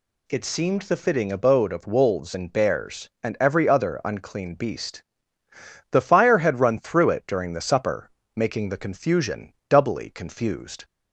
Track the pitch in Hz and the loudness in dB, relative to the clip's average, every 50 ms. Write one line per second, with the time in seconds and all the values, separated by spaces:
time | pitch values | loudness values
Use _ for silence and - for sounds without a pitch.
0 | _ _ _ _ _ _ - 123 - - - - 165 180 196 202 - - 175 165 | _ _ _ _ _ _ -6 -6 -6 -6 -6 -4 -4 -2 -4 -4 -2 -4 -6 -2
1 | - 185 156 127 107 98 98 95 - 127 139 131 110 87 90 85 - 101 104 127 | -2 -2 -2 0 -2 -2 -4 0 4 4 4 4 2 0 -4 -8 -8 -2 2 2
2 | 135 120 98 78 71 87 - 92 90 85 - 107 107 104 85 67 50 50 - - | 2 2 2 -2 -6 -8 -8 -8 -8 -4 -2 0 2 2 0 -2 -4 -10 -14 -16
3 | - - _ _ - 117 - - 127 139 143 165 156 - 135 135 - 87 71 - | -18 -18 _ _ -8 -8 -2 0 0 2 2 2 4 4 4 2 2 -2 -4 -4
4 | - 101 107 101 - - - 104 92 87 85 87 117 113 95 - - - - - | -6 -6 -6 -6 -10 -10 -10 -10 -8 -8 -8 -6 -6 -6 -6 -8 -10 -12 -14 -18
5 | _ _ _ _ _ _ _ _ _ _ _ - - - - - _ _ - 135 | _ _ _ _ _ _ _ _ _ _ _ -20 -20 -20 -20 -20 _ _ 0 0
6 | - - 175 185 226 247 233 185 147 135 123 120 131 120 113 104 - - - 170 | 4 6 6 6 8 6 4 4 4 0 2 2 2 2 2 -2 -8 -2 2 2
7 | 170 117 82 - _ - 101 92 90 87 85 82 - - 139 127 - 87 69 52 | 4 4 2 -2 _ -6 -6 -4 -4 -6 -8 -8 -2 0 0 0 0 -2 -6 -6
8 | - _ _ _ _ _ _ 110 113 110 - 113 107 98 95 - - 101 90 - | -10 _ _ _ _ _ _ -2 -2 -2 -2 -4 -4 -4 -6 -6 -8 -10 -10 -6
9 | - 160 170 180 143 104 71 55 53 - _ _ _ _ 139 143 135 123 87 64 | -2 0 0 0 0 -2 -6 -10 -12 -20 _ _ _ _ 6 6 6 4 -6 -6
10 | 58 - _ - 92 80 - - 117 110 82 58 58 - - - - _ _ _ | -8 -12 _ -12 -12 -12 -8 -6 -4 -4 -4 -6 -8 -14 -16 -18 -18 _ _ _
11 | _ _ | _ _